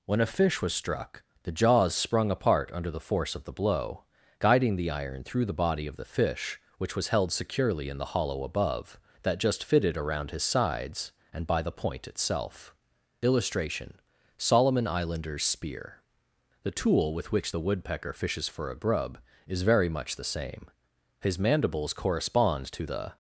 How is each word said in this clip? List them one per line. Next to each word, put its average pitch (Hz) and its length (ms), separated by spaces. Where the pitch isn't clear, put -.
When 104 160
a 113 40
fish - 360
was 90 120
struck, - 500
the 90 80
jaws 107 420
sprung 110 380
apart 90 420
under 85 180
the 78 80
force - 360
of - 80
the - 80
blow, 80 520
guiding 117 360
the 87 140
iron 69 340
through 123 220
the 95 80
body 80 320
of 73 100
the - 100
fish, - 540
which - 160
was 95 140
held 95 220
securely 92 560
in 69 120
the 69 140
hollow 71 300
above, 67 560
that 87 160
just 107 260
fitted 90 340
around 76 340
his 80 120
sides, 73 680
and 82 140
by 82 160
the 80 100
point - 360
itself. - 680
Illustration: 117 760
Solomon 127 500
Islander's 82 560
spear. - 580
The 98 80
tool 92 420
with 82 180
which - 220
the 85 80
woodpecker 85 540
fishes - 360
for 71 220
a 60 60
grub 73 420
is 90 160
very 98 260
much 76 260
the 65 80
same. - 440
His 90 200
mandibles 95 540
correspond 82 800
to 82 120
the 64 320